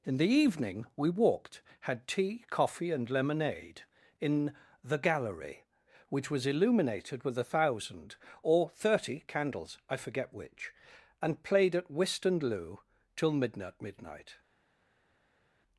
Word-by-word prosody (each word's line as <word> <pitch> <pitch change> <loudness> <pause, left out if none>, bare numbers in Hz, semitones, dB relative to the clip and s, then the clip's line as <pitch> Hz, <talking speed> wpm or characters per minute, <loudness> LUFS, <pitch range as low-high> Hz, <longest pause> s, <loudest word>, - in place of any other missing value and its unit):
In 135 -2 -1
the 160 +4 +5
evening 155 - +3
we 150 +3 +2
walked, 220 +6 +2 0.2
had 125 0 -5
tea, 200 +5 -1
coffee, 170 0 0
and 125 -8 -1
lemonade 140 +2 -1 0.4
in 145 -1 0 0.3
the 155 +4 0
Gallery, 145 - -1 0.5
which 140 +3 -3
was 140 -2 -1
illuminated 155 - +2
with 135 -3 -3
a 125 - +1
thousand, 125 -4 -1 0.3
or 165 0 +4
thirty 170 - +1
candles, 145 -5 -5
I - - -1
forget - - -6
which, - - -11 0.5
and 155 -1 -2
played 190 -2 +4
at 180 -2 -2
whist 185 +7 0
and 180 -4 +3
loo 105 -10 -4 0.4
till 160 -1 +2
midnight 110 -9 -3
midnight. - - -14
150 Hz, 130 wpm, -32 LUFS, 130-175 Hz, 0.5 s, the